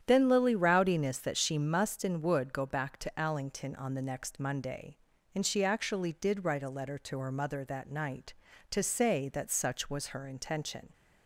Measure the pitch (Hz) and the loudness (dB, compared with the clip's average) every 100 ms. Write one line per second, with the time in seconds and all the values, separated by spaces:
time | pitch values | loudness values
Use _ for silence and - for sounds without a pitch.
0 | - 262 262 254 247 220 170 180 190 170 | 6 6 8 6 6 4 6 6 6 4
1 | 139 127 - - - 156 147 165 214 - | 2 0 -2 0 0 0 2 2 0 0
2 | 196 170 160 160 131 - 135 139 135 - | -2 0 2 2 2 -4 -2 -2 -4 -6
3 | - - 156 151 135 - 135 135 131 135 | -8 -4 -2 -2 -4 -6 -8 -6 -4 -4
4 | 135 127 - - 139 139 127 - - - | -4 -6 -8 -6 -4 -2 -4 -8 -12 -18
5 | _ _ _ 190 196 208 190 220 - 196 | _ _ _ -4 0 2 2 0 -2 -2
6 | 175 156 196 202 175 143 135 135 131 143 | -2 0 -2 0 0 -2 -4 -6 -6 -8
7 | - 135 131 135 143 139 135 135 131 143 | -6 -6 -4 -2 -2 -4 -6 -8 -6 -6
8 | 151 131 - - - - - 202 - - | -4 -6 -12 -20 -20 -20 -4 -2 0 2
9 | 240 156 135 143 - - 131 - - 143 | 4 4 0 -6 -2 -2 -2 -4 -6 -6
10 | - 139 135 131 - 156 147 - - - | -6 -8 -8 -10 -4 -4 -4 -10 -16 -20
11 | _ _ | _ _